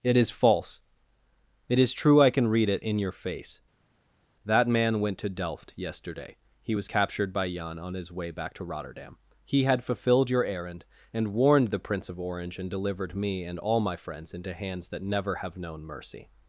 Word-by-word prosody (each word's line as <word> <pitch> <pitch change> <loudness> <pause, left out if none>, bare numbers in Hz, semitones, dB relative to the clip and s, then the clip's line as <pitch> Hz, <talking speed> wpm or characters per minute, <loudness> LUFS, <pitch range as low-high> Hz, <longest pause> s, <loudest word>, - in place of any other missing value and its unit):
"It 125 0 +4
is 120 -3 +5
false!" - - +3 0.9
"It 125 - +3
is 130 -2 +6
true 150 -1 +7
I 135 -3 +9
can 125 -3 +3
read 110 -1 +3
it 100 - +1
in 110 -1 -1
your 100 -3 -1
face. - - -8 0.8
That 110 +3 +4
man 115 -2 +3
went 105 -3 -1
to 105 - -3
Delft 90 -3 -7
yesterday - - -9 0.3
he 110 - -2
was 100 - -1
captured 100 -1 0
by 95 -2 -1
Jan 80 -2 -7
on 90 +2 -8
his 90 -2 -8
way 85 -1 -7
back - - -8
to - - -9
Rotterdam. - - -10 0.3
He 140 -1 +3
had 130 -2 +3
fulfilled 125 +2 +3
your 125 -1 +4
errand 90 -2 -6 0.3
and 110 -2 -2
warned 135 0 +6
the 100 - -2
Prince 100 +1 -4
of 90 0 -10
Orange 90 0 -6
and 95 -1 -7
delivered 95 -1 -4
me 100 -3 -3
and 85 0 -8
all 110 +5 +2
my 100 -5 -1
friends 80 -1 -11
into 90 +1 -8
hands 90 -3 -6
that - - -9
never 100 -1 -1
have 90 0 -8
known 80 -3 -9
mercy." 75 - -10
100 Hz, 200 wpm, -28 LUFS, 90-115 Hz, 0.9 s, I